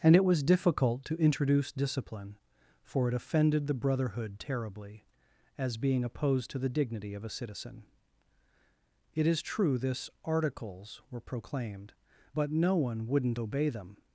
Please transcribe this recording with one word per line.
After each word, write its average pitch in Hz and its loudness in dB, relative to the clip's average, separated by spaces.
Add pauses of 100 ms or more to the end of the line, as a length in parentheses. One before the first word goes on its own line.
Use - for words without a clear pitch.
And 160 12
it 190 6
was 175 4
difficult 139 2
to 156 -4
introduce 143 2
discipline, 110 -6 (460)
for 127 0
it 120 0
offended 151 2
the 143 -2
brotherhood 120 -2
terribly, 107 -8 (520)
as 127 -2
being 131 0
opposed 131 0
to 131 -6
the 131 -2
dignity 117 -4
of 101 -8
a 110 -8
citizen. 110 -10 (1300)
It 156 2
is 165 0
true 151 0
this 127 -4 (160)
"articles" 131 -4 (100)
were 123 -8
proclaimed, 107 -8 (400)
but 147 0
no 175 2
one 117 -2
wouldn't 123 0
obey 123 -2
them. 104 -10 (160)